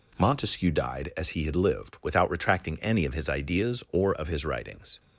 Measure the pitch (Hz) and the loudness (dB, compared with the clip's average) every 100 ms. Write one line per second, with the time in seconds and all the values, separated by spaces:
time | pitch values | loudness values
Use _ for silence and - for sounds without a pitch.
0 | _ - 98 139 - - 90 78 64 64 | _ 2 2 4 2 2 2 0 -2 -6
1 | 73 - - 82 76 80 92 55 - - | -6 -4 -4 -2 0 2 2 0 -6 -8
2 | - 90 87 85 - 92 - 80 101 113 | 0 2 2 0 0 0 -2 -4 0 2
3 | 73 71 73 71 69 87 117 120 - 87 | 2 -2 -2 -2 0 0 0 -4 -2 2
4 | 98 - 78 80 73 62 50 - - - | 2 0 -2 -4 -2 -4 -8 -14 -14 -14
5 | _ | _